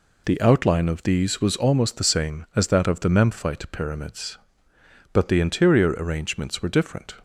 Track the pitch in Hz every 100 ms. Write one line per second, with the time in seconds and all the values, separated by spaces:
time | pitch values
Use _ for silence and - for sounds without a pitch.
0 | _ _ - 92 110 139 101 85 82 82
1 | - 92 95 - 104 92 127 139 113 -
2 | 98 - 78 76 - - 98 95 92 85
3 | 95 92 113 - 82 73 - - 76 76
4 | 73 - - - _ _ _ _ _ _
5 | _ 104 - 90 85 - 175 143 87 -
6 | 82 78 76 - 71 - 90 147 - -
7 | - -